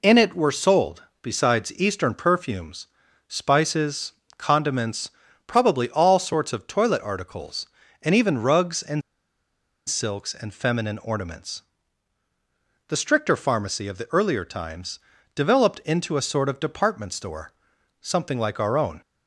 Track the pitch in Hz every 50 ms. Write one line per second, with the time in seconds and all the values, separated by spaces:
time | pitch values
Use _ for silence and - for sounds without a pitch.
0 | - 196 233 240 226 185 - 180 156 147 135 - - 190 196 175 107 71 76 -
1 | - _ _ _ - 123 101 - 147 123 120 110 98 - - - 185 208 190 -
2 | 165 123 107 - - 175 180 175 - - 107 92 85 78 76 - - _ _ _
3 | _ _ _ _ _ _ - - - - 139 147 160 - - 165 151 147 143 -
4 | - - _ _ _ _ - - - - 147 151 147 147 131 127 117 113 110 -
5 | - - _ _ _ _ _ _ _ - - 254 247 226 160 127 120 120 - 156
6 | 165 185 190 190 190 - 180 156 - - - 107 - - - 196 220 240 180 -
7 | - 107 98 92 92 - - 90 - - - - - _ _ _ _ _ _ _
8 | - 156 180 233 240 202 151 117 107 131 147 175 180 175 165 - - - 147 151
9 | - _ _ _ _ _ _ _ _ _ _ _ _ _ _ _ _ - - -
10 | - 110 101 101 - - - - - 107 - - - 127 120 117 110 107 104 107
11 | - 113 110 101 92 85 85 - - - - - _ _ _ _ _ _ _ _
12 | _ _ _ _ _ _ _ _ _ _ _ _ _ _ _ _ _ _ 143 -
13 | - - 294 294 302 - 151 - - 139 123 107 101 98 - - 101 101 95 90
14 | - _ - 180 214 208 143 101 87 _ - 95 82 80 80 85 90 - - -
15 | _ _ _ _ _ _ _ - 143 165 233 269 240 202 - - - - 160 175
16 | - - 165 139 - - - 143 135 139 131 - - 151 - - 196 214 202 117
17 | 107 90 - - - 95 78 78 80 - _ _ _ _ _ _ _ _ _ _
18 | _ - - - - - 135 120 113 107 101 - 107 104 120 151 147 92 78 78
19 | _ _ _ _ _